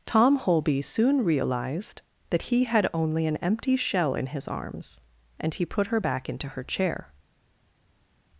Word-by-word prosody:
Tom 245 +5 +6
Holby 160 - +2
soon 250 - +2
realized 140 - -1 0.3
that - - 0
he 250 0 +2
had 225 -4 +3
only 160 0 0
an 155 -1 0
empty 225 +8 +1
shell 180 - +1
in - - -3
his 140 0 -7
arms - - -8 0.4
and 160 - -2
he 175 - -2
put 200 +3 -1
her 225 +1 +1
back 160 -11 -2
into 140 - -4
her 130 -2 -8
chair. 175 - -2
175 Hz, 155 wpm, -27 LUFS, 145-225 Hz, 0.4 s, Tom